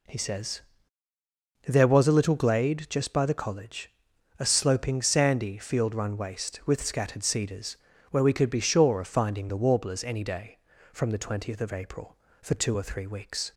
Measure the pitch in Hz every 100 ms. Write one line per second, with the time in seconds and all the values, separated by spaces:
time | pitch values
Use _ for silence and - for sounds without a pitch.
0 | - - - 101 110 - - _ _ _
1 | _ _ _ _ _ _ - 135 131 139
2 | 135 151 151 151 120 110 131 156 151 143
3 | - 143 139 147 117 98 110 - - _
4 | _ _ _ _ 135 - 143 131 - 131
5 | - 156 139 131 107 98 - 123 113 110
6 | 104 104 98 95 - - - 143 - -
7 | 98 104 - 117 101 98 107 - _ _
8 | _ 139 135 131 127 123 - 170 147 98
9 | 90 - 107 101 98 98 127 123 95 92
10 | 120 113 104 92 104 _ _ _ - -
11 | 120 107 - 104 - 110 113 95 95 -
12 | - _ _ _ - - - 104 95 -
13 | 95 104 - - -